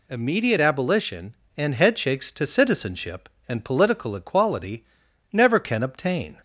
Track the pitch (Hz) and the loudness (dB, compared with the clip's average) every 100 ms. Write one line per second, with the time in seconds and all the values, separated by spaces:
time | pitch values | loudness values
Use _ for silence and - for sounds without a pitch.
0 | _ 123 117 190 240 202 151 139 127 208 | _ -6 -2 0 0 4 2 2 0 0
1 | - 87 95 - _ - 147 120 190 226 | -2 -10 -14 -16 _ -6 -4 4 4 4
2 | 139 135 - - 143 - 262 196 101 87 | -2 -2 -6 -6 -2 2 2 2 -2 -6
3 | 87 90 - _ - 117 - 135 208 226 | -10 -12 -16 _ -6 -6 -2 2 4 2
4 | 117 98 - 185 220 113 90 113 _ _ | -4 -8 -2 0 2 -2 -6 -10 _ _
5 | _ _ _ 202 247 226 - 110 131 - | _ _ _ 2 4 4 0 -2 -2 -4
6 | 180 180 78 - | -4 -4 -6 -12